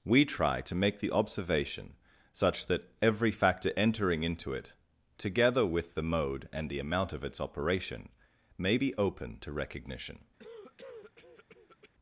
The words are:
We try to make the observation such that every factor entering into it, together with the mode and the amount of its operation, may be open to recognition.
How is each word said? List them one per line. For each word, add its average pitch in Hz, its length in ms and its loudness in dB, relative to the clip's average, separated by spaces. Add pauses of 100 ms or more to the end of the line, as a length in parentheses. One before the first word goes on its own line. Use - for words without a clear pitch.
We 131 220 6
try 69 360 0
to - 140 -6
make 101 240 2
the - 120 -2
observation 90 800 0 (400)
such - 320 2
that - 240 0 (140)
every 110 280 4
factor 95 460 2
entering 98 480 2
into 82 300 -4
it, - 180 -8 (460)
together 120 480 2
with 82 280 -2
the 80 80 -4
mode 73 520 -2
and 73 160 -6
the 69 100 -4
amount 87 320 -2
of 71 120 -8
its 65 160 -8
operation, 71 680 -4 (500)
may 95 200 2
be 135 220 0
open 65 420 -2
to - 120 -10
recognition. 67 760 -8 (1800)